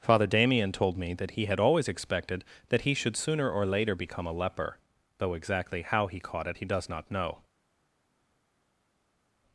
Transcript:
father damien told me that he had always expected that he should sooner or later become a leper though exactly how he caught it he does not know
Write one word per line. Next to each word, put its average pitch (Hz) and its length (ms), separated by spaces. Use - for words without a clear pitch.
father 107 240
damien 110 460
told 92 260
me 87 160
that 90 180
he 110 140
had 101 140
always 135 280
expected 92 560
that 120 120
he 139 140
should 113 200
sooner 151 340
or 101 180
later 101 280
become 87 300
a 82 60
leper 85 480
though 92 160
exactly 90 480
how 107 240
he 92 120
caught - 280
it 87 100
he - 80
does 95 220
not 80 240
know 90 280